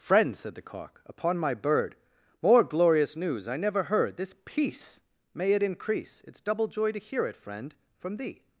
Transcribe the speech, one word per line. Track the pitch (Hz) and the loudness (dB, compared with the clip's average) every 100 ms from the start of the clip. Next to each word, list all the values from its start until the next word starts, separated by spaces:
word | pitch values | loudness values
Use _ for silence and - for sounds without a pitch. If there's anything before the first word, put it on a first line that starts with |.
"Friend," | - 196 165 | 6 4 4
said | - 107 | -4 -10
the | 92 | -12
Cock, | - 95 80 - | -12 -12 -12 -16
"upon | - - 170 180 | -20 -4 -2 0
my | 151 | -2
bird, | 120 135 147 95 - _ _ _ _ | -2 2 2 0 -8 _ _ _ _
More | 180 240 | 6 6
glorious | 151 156 175 156 143 | 6 4 6 6 2
news | 156 180 120 95 | -2 -4 -4 -4
I | |
never | 139 202 196 | -4 -2 -2
heard. | 151 208 113 92 | 0 0 0 -2
This | 190 - | -10 -10
peace. | - - 294 - - - _ _ _ | -6 -2 -2 -4 -16 -20 _ _ _
May | 156 190 | -4 0
it | 202 | 2
increase; | 202 185 - 208 - - | 0 -2 -2 -4 -4 -18
It's | - - | -20 -8
double | - 214 220 | -4 -2 -2
joy | 214 214 | 0 -2
to | 208 | -2
hear | - 262 135 | -6 -2 -2
it, | - | -4
friend, | - 104 135 _ _ _ | -10 -8 -10 _ _ _
from | 180 208 | -8 -6
thee. | 254 - _ _ | -8 -10 _ _